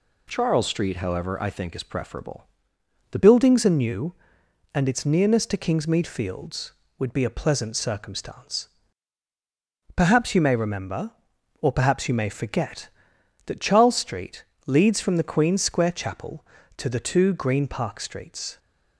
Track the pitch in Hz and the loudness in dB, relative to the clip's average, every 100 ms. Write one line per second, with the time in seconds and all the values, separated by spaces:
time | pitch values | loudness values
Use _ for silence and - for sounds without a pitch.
0 | _ _ - - 247 151 - - 98 90 | _ _ -10 -4 2 2 0 -2 -4 -2
1 | 90 87 87 95 101 - 90 - - - | -4 -2 -4 -4 -6 -6 -8 -10 -8 -8
2 | - - - - _ _ _ _ _ _ | -8 -12 -12 -16 _ _ _ _ _ _
3 | _ 101 196 240 262 254 202 156 113 95 | _ 6 8 8 6 6 4 2 0 -2
4 | 156 - _ _ _ _ _ 143 135 127 | -6 -10 _ _ _ _ _ -2 -2 -2
5 | 147 160 202 226 - 190 - 160 156 165 | 0 2 4 2 0 -4 0 -2 0 -2
6 | 165 - 98 92 156 - - _ _ _ | -2 -6 -6 -8 -12 -14 -14 _ _ _
7 | 131 143 120 - 160 139 110 110 - 101 | -4 -2 -2 -2 -2 -2 -4 -6 -6 -8
8 | - 95 - - _ - - _ _ _ | -8 -12 -12 -18 _ -12 -12 _ _ _
9 | _ _ _ _ _ _ _ _ _ - | _ _ _ _ _ _ _ _ _ 0
10 | 175 240 - 185 147 120 107 101 95 98 | 4 4 2 2 2 2 0 -4 -6 -6
11 | 220 _ _ _ _ _ 151 131 131 127 | -8 _ _ _ _ _ -2 2 0 0
12 | - 120 104 - 120 - 147 - - _ | -2 -2 -2 -6 -6 -4 -4 -10 -18 _
13 | _ _ _ _ - - - 202 247 - | _ _ _ _ -12 -8 2 6 6 4
14 | - 92 92 - _ _ - 135 214 208 | -6 -10 -10 -16 _ _ 0 4 4 2
15 | - 175 160 - 156 190 - - 170 - | 0 0 0 0 2 0 -2 0 0 -2
16 | - 90 - 156 _ - _ - 123 117 | -10 -10 -14 -14 _ -20 _ -10 -6 -6
17 | - 175 190 175 131 139 139 - 113 - | 0 2 2 0 -2 0 -2 -4 -8 -8
18 | - - - - - - _ _ _ | -12 -12 -16 -14 -14 -14 _ _ _